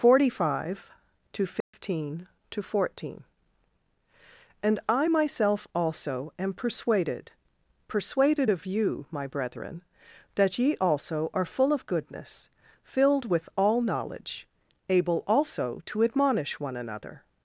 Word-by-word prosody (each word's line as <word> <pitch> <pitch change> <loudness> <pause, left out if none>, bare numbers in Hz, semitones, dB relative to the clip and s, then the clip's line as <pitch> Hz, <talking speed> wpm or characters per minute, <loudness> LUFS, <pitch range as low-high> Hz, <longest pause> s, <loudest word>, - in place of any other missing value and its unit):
Forty 255 +1 +6
five - - -4 0.4
to 200 - 0
fifteen 165 -3 -6 0.2
to 205 - -5
fourteen 195 -1 -3 1.4
And 210 0 +3
I 265 +8 +4
myself 245 -11 +2
also 155 -4 -2
am 195 +1 -1
persuaded 225 -4 -1 0.6
persuaded 270 - +3
of 190 -4 +1
you, 195 -7 -1
my 145 -3 -4
brethren, 135 +5 -6 0.5
that 195 +1 +3
ye 280 +5 +3
also 155 -2 +1
are 185 -1 0
full 265 - +2
of 290 -3 0
goodness, - - -6 0.3
filled 270 -3 +3
with 165 -2 +1
all 210 +5 +4
knowledge, 235 - -4 0.4
able 180 -2 +3
also 215 - +1
to 220 +1 +1
admonish 255 - +2
one 135 -4 -5
another. 115 -4 -9
200 Hz, 115 wpm, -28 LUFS, 165-245 Hz, 1.4 s, Forty